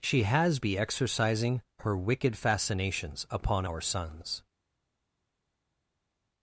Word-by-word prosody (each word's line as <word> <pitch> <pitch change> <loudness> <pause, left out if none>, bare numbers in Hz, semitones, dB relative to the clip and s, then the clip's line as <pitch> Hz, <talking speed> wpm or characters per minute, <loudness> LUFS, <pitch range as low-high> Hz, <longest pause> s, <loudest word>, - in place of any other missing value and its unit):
She 130 -5 +4
has 150 - +4
be 105 -6 -1
exercising 115 +2 +1 0.2
her 105 -2 -1
wicked 120 +4 +1
fascinations 95 -7 0
upon 105 -4 -1
our 85 -3 -5
sons. 85 0 -3
105 Hz, 95 wpm, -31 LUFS, 95-120 Hz, 0.2 s, She